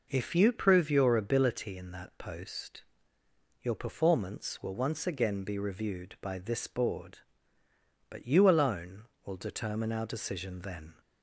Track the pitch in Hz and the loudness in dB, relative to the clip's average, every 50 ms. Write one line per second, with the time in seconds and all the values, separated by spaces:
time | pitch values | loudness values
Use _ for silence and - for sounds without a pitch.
0 | _ _ - 131 - - - 170 196 240 233 - - 196 185 180 160 143 147 139 | _ _ -2 -2 -2 0 4 6 6 6 4 4 4 6 6 6 4 4 4 6
1 | 135 123 117 113 101 104 135 135 135 123 - - - 104 95 92 90 92 90 90 | 6 6 4 4 2 2 4 4 4 2 2 -2 -8 -8 -8 -8 -8 -8 -8 -10
2 | 87 - _ _ - 101 85 82 92 - - - - - - - - _ _ _ | -10 -12 _ _ -10 -8 -8 -8 -10 -10 -10 -12 -12 -12 -18 -20 -20 _ _ _
3 | _ _ _ _ _ _ _ _ _ _ _ _ _ 123 113 - - 113 - - | _ _ _ _ _ _ _ _ _ _ _ _ _ -4 -4 -4 -6 -8 -2 2
4 | 160 170 170 123 95 92 104 - - - - - - 95 95 104 127 143 160 - | 4 4 4 4 0 -4 -6 -8 -10 -10 -10 -8 -8 -6 -2 -2 -2 -2 -2 -2
5 | - 185 151 131 120 107 101 98 95 98 104 101 101 101 92 92 110 107 95 90 | -4 -6 0 2 0 2 2 -2 -4 -4 -4 -2 -4 -4 -4 -4 -4 -4 -4 -6
6 | 90 95 - _ - 98 95 92 95 110 117 - - - _ 123 123 110 90 85 | -8 -12 -14 _ -8 -6 -6 -6 -4 -4 -4 -4 -4 -6 _ -2 0 0 -2 -4
7 | 85 - - - _ _ _ _ _ _ _ _ _ _ _ _ _ _ _ _ | -8 -14 -20 -20 _ _ _ _ _ _ _ _ _ _ _ _ _ _ _ _
8 | _ _ - - - 113 135 180 202 196 170 160 147 127 101 85 85 90 92 104 | _ _ -14 -12 -4 2 4 6 6 8 6 6 4 2 0 -2 -6 -10 -12 -16
9 | 110 _ _ _ _ 104 95 92 - 104 - - 123 107 107 110 113 110 113 110 | -18 _ _ _ _ -10 -8 -6 -6 -6 -6 -4 -4 -2 -2 -2 -2 -2 -2 -4
10 | 113 107 - 104 - - 104 87 90 95 90 90 90 98 90 85 78 80 - _ | -4 -6 -6 -8 -6 -6 -6 -6 -6 -8 -8 -8 -8 -8 -8 -10 -12 -14 -18 _
11 | _ _ _ _ | _ _ _ _